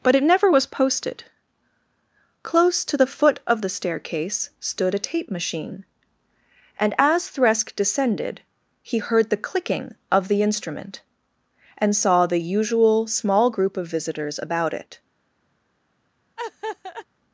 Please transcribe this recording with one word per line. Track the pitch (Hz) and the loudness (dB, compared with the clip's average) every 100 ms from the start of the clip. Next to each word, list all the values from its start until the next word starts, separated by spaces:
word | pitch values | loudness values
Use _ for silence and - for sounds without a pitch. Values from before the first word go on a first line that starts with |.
But | 254 | 4
it | 262 | 4
never | 294 370 392 | 4 4 4
was | 277 - | 4 0
posted. | - 269 - - - - _ _ _ _ _ _ _ _ _ _ _ | -2 0 0 -6 -10 -20 _ _ _ _ _ _ _ _ _ _ _
Close | - 330 349 - | 0 2 2 0
to | - | -4
the | 277 262 | 2 2
foot | - 302 - - | 4 2 2 -2
of | 226 | -2
the | 196 | -2
staircase | - 180 160 - 160 170 - - _ | -4 -4 -4 -6 -6 -4 -6 -8 _
stood | - - 185 | -10 -2 0
a | 202 | 0
tape | - 339 339 | -4 -6 -4
machine, | 180 - 160 151 185 - _ _ _ _ _ _ _ _ - | -6 -4 -6 -8 -12 -16 _ _ _ _ _ _ _ _ -2
and | 208 - | 0 2
as | 285 339 - | 2 2 -2
Thresk | - 240 220 - | 2 2 2 -4
descended | - 196 - 262 208 - - _ _ _ _ | -4 -2 0 0 0 -4 -8 _ _ _ _
he | - 226 | -4 -4
heard | - 226 220 | 2 2 2
the | 208 | -2
clicking | - 370 - 160 - - _ | -2 -6 -4 -6 -6 -16 _
of | 196 190 | 0 2
the | 202 | 0
instrument | 208 208 - 147 196 - _ _ _ _ _ _ _ - | 2 -2 -6 -10 -12 -18 _ _ _ _ _ _ _ -2
and | 208 | 0
saw | 208 202 180 175 | 2 2 4 4
the | 175 | 0
usual | 170 202 214 226 226 220 220 | 0 -2 0 4 4 4 0
small | - 202 196 240 | -4 2 4 2
group | 220 190 | 2 -2
of | 190 170 | -2 -4
visitors | 160 160 156 147 - | -6 -6 -6 -8 -8
about | 160 170 165 | -6 -2 -2
it. | - - - _ _ _ _ _ _ _ _ _ _ _ _ _ - 466 _ 440 381 381 440 - _ _ | -4 -12 -20 _ _ _ _ _ _ _ _ _ _ _ _ _ -12 -12 _ -10 -8 -14 -16 -18 _ _